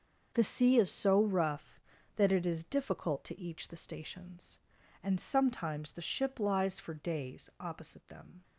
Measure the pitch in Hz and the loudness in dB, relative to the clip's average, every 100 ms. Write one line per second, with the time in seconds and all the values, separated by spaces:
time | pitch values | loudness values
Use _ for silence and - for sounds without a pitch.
0 | _ _ _ - 220 - 247 254 190 - | _ _ _ 2 2 4 6 6 4 2
1 | 202 196 214 185 156 147 - - _ - | 4 4 4 2 2 -2 -10 -20 _ -20
2 | _ - 196 185 175 165 165 277 - 185 | _ 2 4 4 2 -2 -2 -2 0 -2
3 | 175 139 - - 175 156 - 170 - 160 | -2 -4 -6 -8 -8 -8 -8 -8 -8 -8
4 | 156 180 175 175 - - _ _ _ - | -10 -12 -14 -16 -16 -18 _ _ _ -8
5 | 196 185 - 269 262 - 165 151 147 - | -2 0 2 4 4 0 -6 -4 -8 -8
6 | - - 269 269 202 196 190 185 - 156 | -6 -2 -2 0 0 2 0 -2 -8 -6
7 | 175 156 127 156 - _ 175 156 160 - | -4 -4 -4 -8 -12 _ -10 -8 -12 -12
8 | _ - - 180 _ | _ -16 -16 -20 _